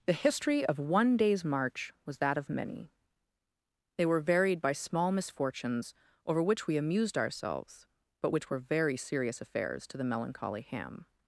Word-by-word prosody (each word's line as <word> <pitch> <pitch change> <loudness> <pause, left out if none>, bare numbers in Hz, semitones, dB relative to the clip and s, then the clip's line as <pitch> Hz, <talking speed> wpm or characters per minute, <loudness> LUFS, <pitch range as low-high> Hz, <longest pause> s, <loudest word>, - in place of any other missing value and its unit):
The 180 - +6
history 290 - +2
of 145 - 0
one 200 +12 +5
day's 205 -5 +4
march 135 -4 -1
was 145 -2 -8
that 140 +1 +2
of 145 -1 -4
many; - - -6 1.1
they 175 - +5
were 165 0 +4
varied 180 +3 +4
by 135 -3 +2
small 170 +5 0
misfortunes 135 -10 -2 0.3
over 165 -1 +2
which 215 +6 +2
we 160 - 0
amused 190 +9 +1
ourselves, 480 0 -4 0.3
but - - 0
which 155 - -1
were 135 - -2
very 155 +2 +1
serious 125 -2 -3
affairs - - -4
to - - -12
the 135 - -3
melancholy 115 -2 -4
Ham. - - -9
160 Hz, 165 wpm, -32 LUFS, 140-190 Hz, 1.1 s, The